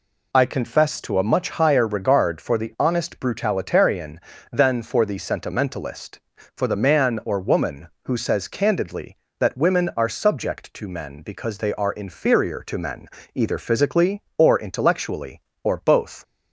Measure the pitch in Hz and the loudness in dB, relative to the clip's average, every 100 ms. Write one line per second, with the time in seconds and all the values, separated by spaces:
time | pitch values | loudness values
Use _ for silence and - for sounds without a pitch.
0 | _ _ _ 131 131 139 117 151 151 - | _ _ _ 0 2 0 0 2 0 -2
1 | - 95 101 165 - - 160 139 113 104 | -2 -2 2 0 -2 0 2 4 2 0
2 | 98 135 90 85 - 113 113 - 151 175 | 2 2 2 -4 -2 -2 -2 -2 0 0
3 | 165 - 127 110 113 95 92 180 180 95 | -4 -6 -4 -2 -2 -2 0 2 2 0
4 | 78 78 - - - 120 135 123 113 123 | -8 -14 -20 -20 -6 2 2 2 0 0
5 | 107 98 - 98 92 87 139 - 69 - | 0 -2 -4 -4 -2 -2 -2 -4 -8 -10
6 | - - _ _ - - 120 101 127 151 | -18 -20 _ _ -20 -4 -2 2 2 4
7 | 131 113 117 101 98 170 101 69 87 _ | 2 -2 -2 -4 0 0 0 -4 -16 _
8 | - 123 - 104 - - 208 170 90 87 | -4 -4 0 -2 -2 -2 0 0 -2 -6
9 | - - _ _ 120 - 170 185 175 - | -8 -16 _ _ 0 2 2 2 0 0
10 | 113 - 156 156 90 - - - 101 87 | -2 2 0 0 -6 -6 -12 -10 -8 -6
11 | 73 73 85 104 120 101 107 - 101 - | -8 -10 -12 -6 -6 -2 -4 0 -2 -2
12 | 98 - 240 226 98 73 - 95 80 55 | -10 -4 2 2 2 -4 -6 -4 -4 -8
13 | - - - - 110 87 - 117 135 175 | -14 -20 -10 -2 0 -2 0 2 2 4
14 | 180 202 _ - 156 113 101 - 135 180 | 2 0 _ 4 4 4 0 0 0 0
15 | - 85 69 - _ _ 107 90 - 151 | -4 -6 -8 -12 _ _ -2 0 4 2
16 | - - - _ _ | 2 -14 -20 _ _